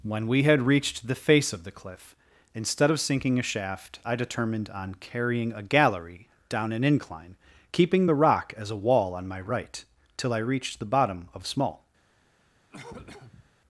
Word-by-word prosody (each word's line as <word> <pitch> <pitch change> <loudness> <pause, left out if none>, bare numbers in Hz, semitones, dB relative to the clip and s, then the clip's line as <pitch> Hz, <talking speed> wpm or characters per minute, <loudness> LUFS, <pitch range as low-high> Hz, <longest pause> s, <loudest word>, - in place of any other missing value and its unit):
When 110 0 -5
we 130 +4 +3
had 150 -3 +6
reached 140 -2 +1
the 130 +2 -3
face 145 +2 +4
of 85 - -10
the 100 - -13
cliff, 90 -1 -18 0.4
instead 115 +6 +2
of 160 -2 +2
sinking 135 -3 0
a 125 - 0
shaft 95 -5 -6
I 120 +1 -1
determined 115 -3 -4
on 95 -1 -10
carrying 120 +3 -3
a 105 -1 -11
gallery 95 - +2 0.2
down 110 +1 -3
an 115 +4 -2
incline, 90 - -1 0.4
keeping 180 +1 +4
the 165 - +4
rock 155 +2 +3
as 105 -1 -10
a 110 - -6
wall 100 -4 +2
on 90 +1 -9
my 95 0 -9
right, 95 - -6 0.3
till 125 -3 -2
I - - -1
reached 130 +3 -3
the 115 - -8
bottom 100 -8 0
of 95 -1 -12
small. - - -4
115 Hz, 170 wpm, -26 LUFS, 100-135 Hz, 0.4 s, had